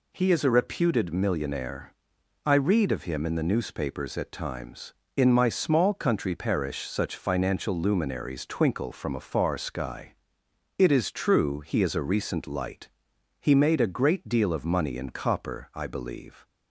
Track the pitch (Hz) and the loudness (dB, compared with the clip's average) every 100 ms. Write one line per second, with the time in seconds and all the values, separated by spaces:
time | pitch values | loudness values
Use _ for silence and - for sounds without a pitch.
0 | _ - 185 165 139 120 120 - 170 135 | _ -2 2 4 6 4 2 0 2 2
1 | 90 87 101 85 73 69 64 67 76 _ | 0 0 0 0 0 -2 -4 -8 -14 _
2 | _ _ _ _ 151 143 139 226 190 92 | _ _ _ _ 0 2 4 2 2 0
3 | - 78 80 82 82 113 - - 73 73 | -2 -2 0 0 2 0 -2 -4 -4 -4
4 | 69 - - - 78 62 60 60 - _ | -6 -6 -8 -6 -6 -6 -12 -14 -18 _
5 | _ - 127 123 123 - - 160 190 202 | _ 2 4 6 2 0 0 2 2 0
6 | 143 104 95 87 117 85 67 - - - | -2 0 -2 -4 -2 -2 -2 -6 -8 -4
7 | 85 - - 92 92 95 - 87 92 98 | -4 -2 -2 0 2 0 -2 0 0 0
8 | 73 64 58 65 - - 151 - 64 - | -2 -4 -8 -10 -10 0 0 0 -8 -6
9 | 78 67 - 113 87 71 - - 67 57 | -6 -6 -4 0 0 -2 -8 -6 -6 -8
10 | - _ _ _ _ _ _ - 180 139 | -14 _ _ _ _ _ _ 2 4 4
11 | - - - 175 76 71 73 123 87 85 | 0 -6 2 2 2 -2 -2 0 2 0
12 | 73 104 - 85 - 71 62 - - _ | 0 0 0 -6 -4 -6 -6 -10 -20 _
13 | _ _ _ _ - 139 147 156 110 90 | _ _ _ _ 2 4 4 2 0 2
14 | 139 185 - 117 101 80 76 90 76 62 | 0 0 0 2 2 0 0 0 0 -4
15 | 65 - 123 98 - 57 62 76 76 65 | -8 -4 -2 -2 -4 -10 -12 -10 -6 -6
16 | 62 55 55 - _ _ _ | -8 -10 -14 -20 _ _ _